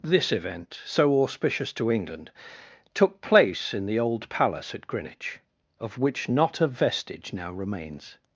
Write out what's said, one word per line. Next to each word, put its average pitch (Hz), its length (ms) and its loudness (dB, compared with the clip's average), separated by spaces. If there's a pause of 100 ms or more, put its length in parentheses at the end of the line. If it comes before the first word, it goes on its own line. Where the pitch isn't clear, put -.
This 160 280 2
event, 90 520 -6
so 143 380 4
auspicious - 520 0
to 117 180 0
England, 82 400 -4 (640)
took - 260 2
place - 500 4
in 101 140 -4
the 107 140 0
old 117 300 -2
palace 90 440 0
at - 140 -12
Greenwich, - 520 -8 (400)
of 113 200 -8
which 135 280 0
not 147 320 2
a 165 80 4
vestige - 680 -2
now 90 180 -6
remains. 90 680 -8 (180)